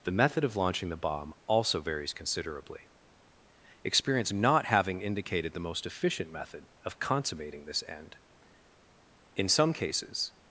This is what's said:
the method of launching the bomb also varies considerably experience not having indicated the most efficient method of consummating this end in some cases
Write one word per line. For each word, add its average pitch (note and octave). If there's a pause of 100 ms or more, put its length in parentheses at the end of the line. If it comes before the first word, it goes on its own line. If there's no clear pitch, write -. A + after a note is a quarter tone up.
the F2+
method C#3
of A#2
launching F#2
the D#2+
bomb D2+ (100)
also A2
varies D2+
considerably - (1000)
experience -
not A#2+
having F#2+
indicated G2
the F2+
most E2+
efficient -
method D2+ (180)
of -
consummating D2+
this D2
end D#2 (1160)
in G2
some D#3
cases - (160)